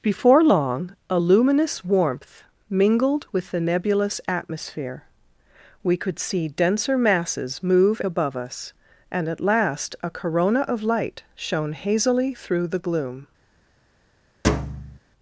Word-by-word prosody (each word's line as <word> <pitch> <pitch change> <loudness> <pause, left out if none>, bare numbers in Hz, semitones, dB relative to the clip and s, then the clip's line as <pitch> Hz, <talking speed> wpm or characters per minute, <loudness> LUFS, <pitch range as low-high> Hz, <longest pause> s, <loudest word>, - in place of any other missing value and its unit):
Before 250 - +6
long 175 - +2 0.2
a 180 - +3
luminous 240 - +3
warmth 180 -9 -1 0.3
mingled 230 +9 +2
with 185 -3 -3
the 175 - -2
nebulous 200 +4 0
atmosphere; 155 -6 -6 0.8
we 175 0 +2
could 185 -2 -5
see 175 -4 -2
denser 190 - +1
masses 175 - 0
move 185 +4 +4
above 165 -8 -2
us; 125 0 -8 0.4
and 175 -3 -3
at 165 - -6
last 200 -8 0
a 175 - -3
corona 180 +11 0
of 235 -4 -3
light 225 -2 -2
shone 155 -5 -3
hazily 245 +9 +1
through 175 -7 -3
the 185 +2 -3
gloom. 145 -6 -5
185 Hz, 120 wpm, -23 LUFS, 165-215 Hz, 0.8 s, Before